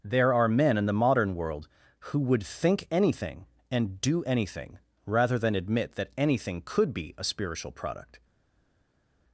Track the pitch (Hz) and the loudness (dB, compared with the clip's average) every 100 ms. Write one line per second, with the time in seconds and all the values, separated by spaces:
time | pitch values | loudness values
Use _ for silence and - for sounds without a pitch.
0 | 101 127 127 120 113 113 151 107 104 104 | 0 2 4 4 4 4 4 4 2 2
1 | 120 131 101 85 80 76 76 _ _ _ | 4 4 2 -2 -4 -6 -10 _ _ _
2 | - 147 127 127 98 - 170 196 - 170 | -4 -2 2 2 0 0 0 0 0 2
3 | 196 - 87 69 - _ _ 123 110 95 | 2 0 -6 -10 -18 _ _ -2 -2 -2
4 | 131 170 135 127 98 78 62 - _ _ | -2 -2 0 -2 -2 -6 -12 -18 _ _
5 | - 110 120 123 113 101 92 117 87 - | -2 0 2 2 0 0 0 -2 -2 -6
6 | 98 - 151 127 - 87 - - 202 98 | -8 -2 0 0 -2 -8 -4 0 0 -2
7 | 78 - - - 92 82 - - - 50 | -10 -8 -8 -4 -6 -6 -10 -8 -8 -8
8 | - - _ _ _ _ _ _ _ _ | -14 -20 _ _ _ _ _ _ _ _
9 | _ _ _ | _ _ _